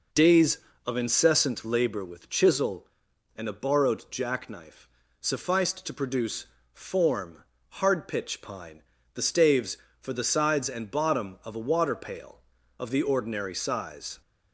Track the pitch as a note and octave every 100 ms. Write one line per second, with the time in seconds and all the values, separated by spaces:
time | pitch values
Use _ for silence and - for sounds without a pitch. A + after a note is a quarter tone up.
0 | _ - E3 E3+ D#3 - _ _ - A#2+
1 | A#2+ - D#3+ D#3 C#3 A#2 A2+ A#2 A#2+ G#2
2 | F2+ E2+ - - F#3 C#3 B2 F#2 - _
3 | _ _ _ - A2+ G2 C#3 D3 C3+ G#2+
4 | - - B2 B2 - G2 D#2+ - - _
5 | _ _ - C3 - F#3 F3+ - - C3+
6 | C3+ C3 A2+ - - _ _ - - F#3
7 | E3 A2+ F2+ D#2+ _ _ _ - G3 F#3
8 | - C3+ - - - F#2+ E2+ D#2 _ _
9 | _ - - F3 D#3+ C3+ G2+ - _ _
10 | - B2 A#2+ D#3 D3+ D3+ B2+ A#2+ G#2 C#3+
11 | D#3+ C3+ G2 F#2 A2+ A2 A#2 E3 D#3 A#2
12 | - F2+ C2+ - _ _ _ _ A#2+ C3+
13 | C#3+ C3 A2+ G#2+ G2 F2 - A#2+ F2 D2
14 | - - _ _ _